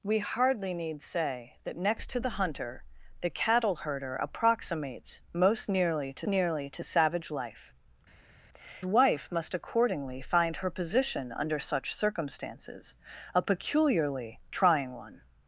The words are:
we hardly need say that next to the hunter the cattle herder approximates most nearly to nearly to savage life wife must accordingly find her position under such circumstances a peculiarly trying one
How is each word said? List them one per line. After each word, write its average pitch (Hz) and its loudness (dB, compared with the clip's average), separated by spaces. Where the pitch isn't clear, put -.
we 214 2
hardly 214 2
need 160 -4
say 131 -2
that - -6
next 196 0
to 247 -2
the 233 -2
hunter 147 -2
the 175 0
cattle 220 2
herder 135 -4
approximates 156 0
most 196 4
nearly 165 2
to - -4
nearly 175 0
to - -6
savage 160 2
life 131 -8
wife 190 4
must 170 -2
accordingly 170 -2
find 170 2
her 185 -4
position 160 -2
under 151 -2
such - -2
circumstances - -4
a 180 6
peculiarly 160 0
trying 147 4
one 110 -14